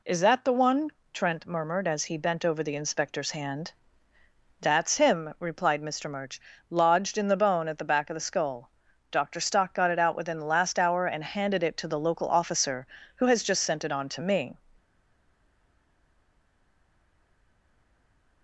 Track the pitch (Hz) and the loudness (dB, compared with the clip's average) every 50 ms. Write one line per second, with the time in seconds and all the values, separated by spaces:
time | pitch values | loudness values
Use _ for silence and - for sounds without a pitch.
0 | _ - 185 165 175 208 254 254 _ 269 247 247 254 254 262 285 311 294 _ _ | _ -2 0 4 6 4 4 4 _ 0 2 4 4 4 4 2 0 -2 _ _
1 | _ _ - - 196 175 165 160 - - 175 165 156 156 170 190 196 175 156 151 | _ _ -6 -2 0 0 -2 -2 -6 -6 -6 -4 -4 -2 -2 -2 0 0 -2 -2
2 | - - 170 156 151 175 170 160 - 170 156 156 151 151 143 143 151 - - - | -2 -6 -6 -2 -2 -2 -2 0 0 -2 0 0 -4 -4 -4 -4 -6 -4 -2 -2
3 | 147 - - 147 139 - - 151 143 143 139 143 170 - _ _ _ _ _ _ | -2 -2 -4 -6 -6 -6 -6 -6 -6 -6 -6 -6 -8 -10 _ _ _ _ _ _
4 | _ _ _ _ - _ _ _ _ _ _ _ - 156 151 160 160 - - - | _ _ _ _ -20 _ _ _ _ _ _ _ 0 2 2 2 2 0 2 4
5 | 302 277 196 165 156 156 156 _ 175 170 156 - 180 165 151 147 151 151 147 - | 6 6 6 4 -2 -10 -10 _ -8 -8 -6 0 2 2 2 2 -2 -6 -8 -8
6 | - 156 143 135 135 131 - - - - - - _ _ 170 170 165 165 170 180 | -8 -8 -8 -8 -10 -10 -14 -16 -18 -20 -20 -20 _ _ 0 4 6 6 6 4
7 | 202 - - 214 202 202 196 185 214 202 185 170 160 160 156 - 165 - 151 147 | 2 -2 -4 -2 0 0 2 4 4 2 2 2 0 -4 -6 -6 -2 0 0 0
8 | 147 - 160 160 - - - 190 160 139 131 120 123 _ _ _ _ _ _ _ | 0 -2 -8 -8 -8 -4 -2 0 0 0 -4 -8 -12 _ _ _ _ _ _ _
9 | _ _ - 156 143 - - 175 - - - 202 190 180 _ 202 180 175 175 170 | _ _ -2 -2 -2 -2 -4 -6 -4 0 2 2 0 0 _ 0 2 2 2 2
10 | 170 170 - - 175 175 165 160 151 151 156 170 185 175 - 202 180 175 175 180 | 2 2 2 -2 -6 -6 -6 -6 -2 0 2 2 2 0 2 2 2 2 2 2
11 | 180 160 - 156 151 - - 208 202 202 196 185 170 160 - - - 160 160 151 | 0 -2 -2 -4 -8 -6 -4 -2 -2 0 0 0 0 -2 -2 -4 -6 -4 -4 0
12 | 151 165 165 - - 139 - 170 170 - 175 - - 147 131 127 151 _ - - | 0 -2 -2 -2 -2 2 2 2 2 0 -2 -2 -2 -2 -4 -8 -10 _ -20 -20
13 | - - _ - 254 247 247 214 - - 190 - - - 160 151 - 156 147 139 | -20 -20 _ 0 2 4 4 2 2 0 0 0 0 -2 -2 -2 -2 -4 -4 -4
14 | 139 139 - - 160 185 202 175 127 - - - _ _ - _ _ _ _ _ | -4 -6 -8 -6 -2 0 0 0 -2 -6 -12 -20 _ _ -20 _ _ _ _ _
15 | _ _ _ _ _ _ _ _ _ _ _ _ _ _ _ _ _ _ _ _ | _ _ _ _ _ _ _ _ _ _ _ _ _ _ _ _ _ _ _ _
16 | _ _ _ _ _ _ _ _ _ _ _ _ _ _ _ _ _ _ _ _ | _ _ _ _ _ _ _ _ _ _ _ _ _ _ _ _ _ _ _ _
17 | _ _ _ _ _ _ _ _ _ _ _ _ _ _ _ _ _ _ _ _ | _ _ _ _ _ _ _ _ _ _ _ _ _ _ _ _ _ _ _ _
18 | _ _ _ _ _ _ _ _ | _ _ _ _ _ _ _ _